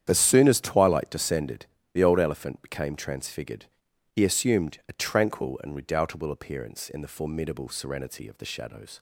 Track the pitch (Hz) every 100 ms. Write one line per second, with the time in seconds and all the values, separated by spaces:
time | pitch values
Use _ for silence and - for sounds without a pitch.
0 | - 90 - 127 139 120 - 101 95 78
1 | - 80 - 82 71 - - _ _ 90
2 | 90 90 80 76 78 - - - 73 73
3 | - 69 - - 65 55 - _ _ _
4 | _ - 95 - 127 110 78 - - -
5 | - 107 107 - 65 65 - 71 69 80
6 | 80 76 76 73 - 71 57 - - 73
7 | 73 - 78 80 78 69 64 - 67 69
8 | 65 - 52 - - - 58 - 50 -